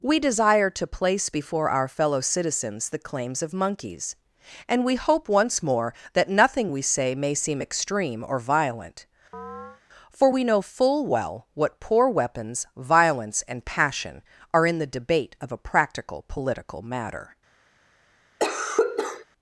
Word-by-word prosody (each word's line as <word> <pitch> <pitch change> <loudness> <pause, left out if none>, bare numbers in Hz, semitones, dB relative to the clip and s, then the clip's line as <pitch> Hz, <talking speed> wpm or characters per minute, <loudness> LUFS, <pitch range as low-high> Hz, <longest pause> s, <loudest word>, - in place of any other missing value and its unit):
We 305 +5 +3
desire 215 -8 +4
to 175 -2 -5
place 190 +4 0
before 155 +1 -2
our 130 0 +1
fellow 145 0 0
citizens 135 - -1
the 155 - -5
claims 130 -2 -6
of 165 - -6
Monkeys, 195 +1 -4 0.5
and 245 +1 +2
we 255 +1 +2
hope 310 +2 +1
once 205 +3 +3
more 120 -7 -1 0.2
that 180 - +3
nothing 220 - +4
we 135 -1 -4
say 130 -1 +1
may 140 +1 -2
seem 145 -1 -1
extreme 170 - -3
or 135 - -2
violent, 130 -1 -2 1.0
for 270 -1 +5
we 260 0 +2
know 220 -4 +3
full 265 +8 +1
well - - -3
what - - -1
poor 245 +3 +3
weapons 120 - -3
violence 135 -6 +3
and 120 -1 -11
passion - - -1 0.3
are 165 0 +6
in 170 -1 +1
the 155 - -3
debate 130 +5 -2
of - - -11
a - - -7
practical - - -1
political - - -6
matter. 120 -1 -9
160 Hz, 140 wpm, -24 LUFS, 130-210 Hz, 1.0 s, are